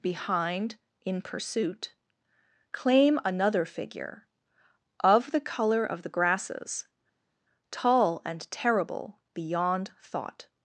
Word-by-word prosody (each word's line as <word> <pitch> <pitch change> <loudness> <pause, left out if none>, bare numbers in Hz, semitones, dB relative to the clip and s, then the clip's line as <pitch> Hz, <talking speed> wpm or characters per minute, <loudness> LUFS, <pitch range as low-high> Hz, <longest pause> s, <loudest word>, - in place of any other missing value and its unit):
Behind, 180 +3 -2 0.3
in 185 -1 -3
pursuit, 200 -1 -4 0.8
claim 275 +3 +5
another 190 -1 +2
figure, 170 - -10 0.8
of 220 +9 +6
the 310 -1 +1
color 225 -4 +1
of 175 - -6
the - - -8
grasses, 190 - -1 0.8
tall 240 -9 +3
and 165 -1 -8
terrible 210 -2 -1 0.2
beyond 175 +3 -2
thought. - - -9
195 Hz, 95 wpm, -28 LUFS, 175-230 Hz, 0.8 s, of